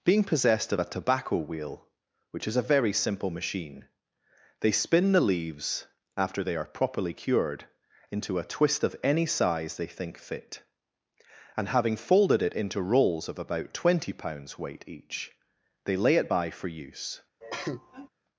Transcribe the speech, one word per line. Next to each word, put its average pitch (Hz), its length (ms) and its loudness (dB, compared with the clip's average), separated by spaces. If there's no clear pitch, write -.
Being 202 200 6
possessed 120 500 2
of 92 80 2
a 85 60 0
tobacco 123 520 0
wheel, 76 460 -6
which - 180 -6
is 113 80 -2
a 117 160 2
very 123 220 4
simple 101 360 -2
machine, 82 560 -6
they 107 100 6
spin 185 400 4
the 190 80 8
leaves, 82 680 0
after 95 260 0
they 85 140 -2
are 78 100 -4
properly 104 460 -2
cured, 82 540 0
into 104 280 -2
a 85 60 -2
twist - 380 0
of 98 220 0
any 160 220 2
size 82 500 0
they 85 120 -4
think - 300 -8
fit, - 440 -10
and 98 100 -2
having 110 300 2
folded 180 440 4
it 90 120 0
into 101 260 -2
rolls 92 480 2
of 80 100 -8
about 85 360 -6
twenty - 400 0
pounds 73 440 -8
weight 73 300 -8
each, - 440 -12
they 95 140 0
lay 127 180 4
it 143 140 0
by 85 240 0
for - 160 -10
use. 78 540 -10